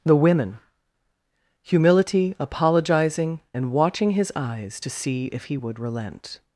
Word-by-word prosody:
The 155 Hz, -1 st, +6 dB
women 145 Hz, -, +3 dB, 1.0 s
humility, 185 Hz, +2 st, +4 dB
apologizing, 160 Hz, -1 st, +1 dB
and 125 Hz, 0 st, -4 dB
watching 175 Hz, -, +2 dB
his 200 Hz, -1 st, 0 dB
eyes 115 Hz, -7 st, -7 dB
to -, -, -8 dB
see 130 Hz, 0 st, -4 dB
if 125 Hz, -, -8 dB
he 145 Hz, -, -5 dB
would 115 Hz, -4 st, -7 dB
relent. 115 Hz, -3 st, -9 dB
155 Hz, 130 wpm, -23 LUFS, 125-170 Hz, 1.0 s, The